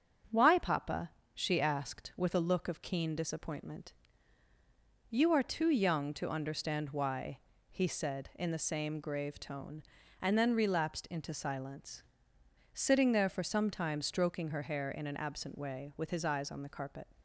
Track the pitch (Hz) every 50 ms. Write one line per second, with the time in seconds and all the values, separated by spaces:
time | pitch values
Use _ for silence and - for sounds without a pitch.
0 | _ _ _ _ _ - 220 220 240 294 359 339 - - 160 - - - - 160
1 | 170 165 - - _ _ _ - - - 185 147 135 151 147 139 143 - - -
2 | - - - - 180 175 - 180 165 170 180 175 - - 160 - - - 190 170
3 | 165 160 156 156 160 - - 156 - - 151 - - - 151 160 - - - -
4 | _ _ _ _ _ _ _ _ _ _ _ _ _ _ _ _ _ _ _ _
5 | _ - 226 233 302 339 330 285 262 - - - 320 330 311 226 190 180 165 147
6 | 143 147 151 - 180 - 123 156 151 156 156 - - 156 151 151 151 139 147 143
7 | 143 135 131 131 - - 143 - _ _ _ _ _ _ - - 185 170 - -
8 | - 143 135 135 139 - - - 180 170 165 156 - - 165 151 151 151 151 156
9 | 147 156 143 143 143 143 147 - - - 143 139 - - 147 156 - - - -
10 | - - - _ - 185 208 220 233 240 233 226 220 202 185 170 156 156 - -
11 | - - 180 165 - - 151 - - 147 139 135 131 135 139 147 - - - -
12 | - _ _ _ _ _ _ _ _ _ _ _ _ _ _ - - - 269 262
13 | 269 254 233 214 196 190 - - 170 - - 214 214 208 - - 175 156 151 151
14 | 143 - - - 180 175 - - 165 156 143 147 143 156 151 143 139 139 - -
15 | 151 147 143 - 151 151 156 - - - - - 143 139 131 131 143 147 - -
16 | 160 - 180 165 165 160 147 139 143 - 147 143 143 139 - - 139 143 _ 147
17 | 139 - - -